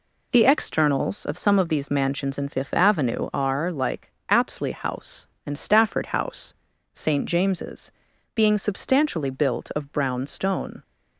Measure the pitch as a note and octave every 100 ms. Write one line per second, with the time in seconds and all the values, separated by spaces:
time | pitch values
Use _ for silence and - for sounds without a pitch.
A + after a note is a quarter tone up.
0 | _ _ _ B3 A#3 D4+ - - D3+ C#3
1 | D3+ G3+ - E3 G#3 G3+ E3+ D3+ C#3 C#3+
2 | C3+ C#3+ C#3 C#3 C#3 - C#3 - F#3+ F#3
3 | B2+ - - C#3+ C3+ C3+ E3+ D#3 B2+ -
4 | _ _ - G#3+ B3 - C#3 - - -
5 | - - - _ - C#3+ - G#3+ A3 -
6 | - - - - - _ _ _ _ -
7 | - C#3+ D3+ E3+ G3 F3+ - - - _
8 | _ _ _ - G#3+ G#3 - F#3+ - C4
9 | D4+ D#3+ C#3 C3+ C#3 A#2+ - D#3 C#3+ D3+
10 | C3+ B2+ C3+ - F#3+ E3 B2 - _ _
11 | _